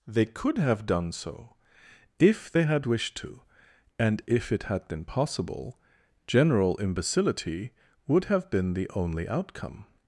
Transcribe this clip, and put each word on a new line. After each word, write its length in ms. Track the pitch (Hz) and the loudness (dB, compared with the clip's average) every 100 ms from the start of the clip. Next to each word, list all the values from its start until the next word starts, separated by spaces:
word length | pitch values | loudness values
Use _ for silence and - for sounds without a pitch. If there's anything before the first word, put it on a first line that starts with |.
| - | 0
They 180 | 110 | 2
could 320 | 113 - 269 320 | 2 0 -2 2
have 280 | 143 107 | 2 2
done 260 | 107 87 85 | 2 0 0
so 440 | - - - 117 _ _ _ - - _ _ | -6 -10 -12 -18 _ _ _ -20 -20 _ _
if 320 | 180 220 - | 4 4 0
they 120 | 165 | 0
had 220 | 156 151 | 2 0
wished 300 | 127 117 - - | 0 -2 -2 -8
to, 240 | - - _ _ _ _ _ - | -14 -16 _ _ _ _ _ 0
and 240 | 113 107 - | 0 0 0
if 240 | 117 - | 0 0
it 120 | 107 | -4
had 240 | - 95 - | -2 -4 -4
been 180 | 80 | -10
possible 760 | 80 - 147 - 87 - 123 - _ _ _ _ - | -4 -2 -2 -4 -6 -8 -10 -14 _ _ _ _ 2
general 520 | 120 160 113 92 - | 4 6 4 4 2
imbecility 920 | 98 87 85 - 190 - - 82 117 _ _ _ - | -2 -2 -2 0 0 -2 -6 -8 -10 _ _ _ 0
would 180 | 160 | 0
have 260 | 180 208 - | 2 -2 0
been 220 | 98 92 | 0 0
the 160 | 90 95 | -2 -2
only 320 | 101 87 82 85 | -2 -2 -2 -4
outcome. 580 | 127 190 - 67 65 - _ | -4 -6 -10 -12 -14 -20 _